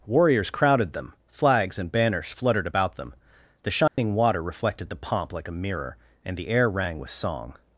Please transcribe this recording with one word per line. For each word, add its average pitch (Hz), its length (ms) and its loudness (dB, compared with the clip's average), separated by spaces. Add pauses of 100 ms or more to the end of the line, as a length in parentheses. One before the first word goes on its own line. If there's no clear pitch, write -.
Warriors 127 420 4
crowded 127 440 2
them, 65 200 -10 (140)
flags 120 500 2
and 90 140 -6
banners 113 400 0
fluttered 107 400 0
about 95 300 0
them; 64 180 -12 (480)
the 107 80 -4
shining 120 420 2
water 104 300 2
reflected 92 480 -4
the 92 60 -10
pomp 87 360 -4
like 82 160 -8
a 85 100 -6
mirror 90 380 -6 (280)
and 90 120 -6
the 87 120 -8
air 120 200 4
rang 90 320 -2
with 69 120 -10
song. 69 440 -4 (240)